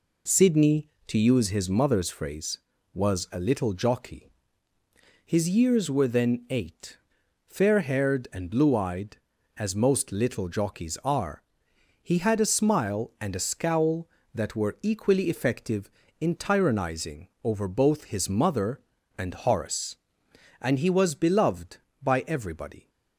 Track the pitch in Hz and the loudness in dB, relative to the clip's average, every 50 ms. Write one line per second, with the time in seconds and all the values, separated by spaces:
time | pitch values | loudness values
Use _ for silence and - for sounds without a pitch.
0 | _ _ _ _ _ - - - 190 185 156 151 151 151 151 151 - _ _ _ | _ _ _ _ _ -2 4 6 6 6 6 6 4 4 4 0 -2 _ _ _
1 | _ - - 110 107 120 127 127 113 92 95 104 92 90 92 107 139 147 123 95 | _ -2 0 2 4 4 4 4 2 0 -2 -2 -2 0 2 2 2 2 2 0
2 | 87 - - - 80 71 73 80 - - - _ _ _ _ _ _ _ _ 92 | 0 -4 -6 -8 -10 -8 -8 -10 -8 -10 -10 _ _ _ _ _ _ _ _ -2
3 | 98 104 98 90 - _ - 92 90 107 139 - 139 113 95 90 - 120 127 - | 0 0 0 -2 -4 _ -8 -4 -2 -2 -2 0 -2 -4 -2 0 0 0 0 -2
4 | - - - - - _ _ _ _ _ _ _ _ _ _ _ _ _ _ _ | -6 -16 -18 -18 -18 _ _ _ _ _ _ _ _ _ _ _ _ _ _ _
5 | _ _ _ _ _ _ 165 170 160 175 185 226 247 254 247 226 180 147 135 139 | _ _ _ _ _ _ 0 0 0 2 2 2 4 4 2 2 0 0 2 2
6 | 139 123 113 123 120 120 120 120 - _ 131 123 90 82 _ _ - - - _ | 2 4 2 2 2 2 0 0 -2 _ -4 -4 -4 -6 _ _ -20 -20 -20 _
7 | _ _ _ _ _ _ _ _ _ _ - - 185 208 214 208 156 127 135 135 | _ _ _ _ _ _ _ _ _ _ 0 2 4 4 4 2 2 0 0 0
8 | 139 135 139 135 120 - - 92 90 85 104 123 151 147 127 107 95 90 87 90 | 2 0 0 -2 -4 -8 -10 -8 -8 -2 2 4 4 4 4 2 0 -2 -4 -6
9 | 104 104 - _ _ _ _ _ _ _ _ - 110 98 95 104 117 135 139 - | -8 -10 -14 _ _ _ _ _ _ _ _ -6 -6 -4 0 2 2 2 2 2
10 | - - 98 98 117 120 - - 95 90 - 107 101 98 - - 87 82 - - | -2 -4 -2 -2 -2 -2 -2 -4 -6 -4 -4 -4 -4 -4 -6 -10 -10 -10 -10 -6
11 | - 131 143 135 95 76 - - _ _ _ _ _ _ _ _ _ _ _ _ | -4 -2 -2 -2 -2 -6 -10 -16 _ _ _ _ _ _ _ _ _ _ _ _
12 | _ - 170 175 165 220 226 214 220 202 - - 214 214 214 175 117 98 101 107 | _ -2 -2 0 2 0 2 2 0 0 0 0 2 2 2 2 0 0 -2 -4
13 | 117 - _ _ 107 101 92 95 - - - _ - 165 165 160 160 160 160 165 | -6 -8 _ _ -8 -6 -4 -4 -6 -6 -4 _ -2 0 2 2 2 2 0 -2
14 | 165 _ _ _ _ _ - - 107 104 - 110 107 104 - _ - 208 220 214 | -8 _ _ _ _ _ -6 -4 -4 -4 -2 -2 -2 -2 -2 _ -2 -2 -2 0
15 | - - 196 190 190 170 156 - - 127 113 - _ - 110 101 95 - _ _ | 2 2 2 4 2 -2 -4 0 -2 -2 -2 -2 _ -4 -4 -4 -4 -10 _ _
16 | _ _ _ _ 156 170 165 - - - 202 202 190 156 113 101 90 82 82 80 | _ _ _ _ -2 -2 -2 -4 -2 0 0 2 2 2 2 0 -2 -4 -6 -8
17 | - 85 73 76 85 _ _ _ - 120 107 98 104 92 92 127 135 147 151 151 | -8 -10 -12 -14 -18 _ _ _ -4 -4 -2 -2 -4 -4 0 2 4 4 2 0
18 | - - 120 - - - 98 104 147 190 147 117 98 107 139 - _ _ _ _ | -6 -8 -6 -4 -4 -2 0 0 0 0 0 0 -2 -4 -6 -8 _ _ _ _
19 | _ _ _ - 92 90 82 - - 123 113 85 73 - - - - - - _ | _ _ _ -8 -8 -8 -8 -2 0 0 0 0 -2 -6 -8 -8 -8 -10 -14 _
20 | _ _ _ _ _ _ _ - - - _ _ - 127 139 131 156 185 175 185 | _ _ _ _ _ _ _ -20 -20 -20 _ _ -2 -2 0 0 0 2 2 2
21 | 190 175 143 - 165 165 185 220 196 131 92 87 85 - - _ _ _ _ _ | 2 0 0 0 0 2 2 4 2 2 0 -4 -12 -18 -20 _ _ _ _ _
22 | 135 135 131 131 - - 160 139 107 87 80 - 76 76 - - _ _ _ _ | -2 0 0 0 0 -4 -6 -6 -6 -8 -8 -8 -12 -14 -14 -20 _ _ _ _
23 | _ _ _ | _ _ _